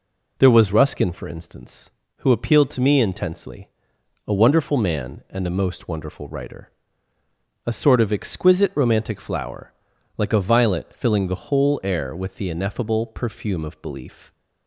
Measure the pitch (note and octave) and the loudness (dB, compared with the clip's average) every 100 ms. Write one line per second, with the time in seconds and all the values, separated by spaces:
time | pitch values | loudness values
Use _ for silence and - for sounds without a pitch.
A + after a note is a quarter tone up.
0 | _ _ _ _ C3+ A#2 G2+ G#2 C3+ - | _ _ _ _ 6 6 6 4 2 2
1 | A#2 - E2+ E2 - - A#1+ - - _ | -2 -2 -10 -10 -12 -18 -18 -18 -20 _
2 | _ _ C3 A#2 - D3+ C3+ - C3 C#3+ | _ _ 0 0 2 2 2 0 2 2
3 | G#2+ F#2 F2 E2 - A#1+ - _ _ _ | 0 -2 -6 -8 -14 -16 -18 _ _ _
4 | _ _ - G2 A2+ E3 - C#3 G2 D2+ | _ _ -4 2 4 4 0 -2 0 -2
5 | B1+ D2 _ F#2+ F2+ F#2 F#2+ - - D#2+ | -6 -12 _ -6 -4 -2 -2 -4 -8 -8
6 | D#2 - D2 D2+ B1 G1+ - _ _ _ | -8 -10 -10 -10 -10 -14 -20 _ _ _
7 | _ _ _ _ _ _ - A2 D3 B2 | _ _ _ _ _ _ -8 0 2 4
8 | G#2+ G#2 - - F3+ F#3 G3 - A#2+ A2 | 2 0 -4 0 2 4 2 0 2 0
9 | G#2+ G#2 - E2+ B1+ G1+ - _ _ _ | -2 -10 -6 -6 -6 -10 -16 _ _ _
10 | _ - G#2 G#2+ F#2 A#2 A#2 F2 - - | _ -6 0 0 2 2 4 0 -6 -4
11 | A#2+ G#2 F#2 F2+ - C#3 C#3+ D3 G2 F2 | 0 0 0 -4 -2 0 0 -2 -2 -2
12 | C2+ E2 F#2 - F#2+ E2 G2 - A2 A2 | -4 -6 -8 -6 -6 -2 -4 -4 -2 -2
13 | A#2 - A#2 - G#2+ F2+ D#2 - D#2 C2+ | -2 -6 -6 -4 -4 -4 -4 -8 -10 -10
14 | B1+ - - _ _ _ | -12 -18 -20 _ _ _